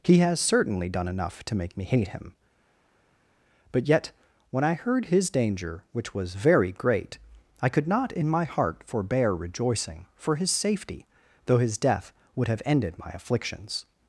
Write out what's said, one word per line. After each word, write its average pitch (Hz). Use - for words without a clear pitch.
He 180
has 175
certainly 101
done 90
enough 90
to -
make 87
me 98
hate 113
him; -
but 131
yet, -
when 131
I 160
heard 247
his 180
danger, 95
which 117
was 92
very 107
great, 107
I 131
could 147
not 226
in 160
my 165
heart 107
forbear 113
rejoicing 87
for 156
his 175
safety; -
though 123
his 117
death 107
would 123
have 113
ended 127
my -
afflictions. -